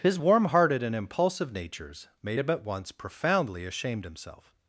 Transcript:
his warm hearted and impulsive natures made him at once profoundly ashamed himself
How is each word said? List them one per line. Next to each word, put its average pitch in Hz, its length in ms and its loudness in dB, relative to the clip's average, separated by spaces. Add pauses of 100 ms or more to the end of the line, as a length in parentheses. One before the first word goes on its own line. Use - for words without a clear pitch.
his 185 160 4
warm 190 320 6
hearted 147 380 4
and 113 120 0
impulsive 143 560 -2
natures 85 560 -10 (140)
made 107 180 -2
him 135 140 -2
at 160 140 -2
once 98 260 -6
profoundly 117 760 -2
ashamed 107 400 -6
himself - 500 -16 (140)